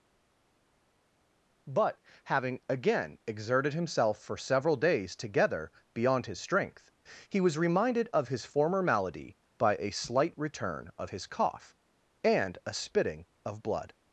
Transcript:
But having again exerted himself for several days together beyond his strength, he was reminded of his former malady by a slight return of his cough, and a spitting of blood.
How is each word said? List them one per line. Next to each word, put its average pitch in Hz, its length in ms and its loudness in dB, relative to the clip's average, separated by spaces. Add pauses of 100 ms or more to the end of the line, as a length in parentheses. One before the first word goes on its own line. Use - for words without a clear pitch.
(1700)
But 170 320 2 (260)
having 127 460 -2
again 127 560 0
exerted 123 480 0
himself 147 440 2
for 101 200 -8
several 135 380 2
days 117 380 0
together 110 560 0 (220)
beyond 127 320 2
his 95 160 -10
strength, - 500 -4 (380)
he 196 140 0
was 165 160 2
reminded 208 560 2
of 135 160 2
his 127 160 -4
former 165 360 2
malady 92 540 0 (220)
by 107 180 4
a 101 140 -4
slight 135 480 0
return 92 580 -6
of 90 140 -8
his 98 180 -10
cough, - 480 -4 (480)
and 135 420 2
a - 80 -6
spitting 82 520 -2 (200)
of 107 160 -8
blood. 85 320 -4 (200)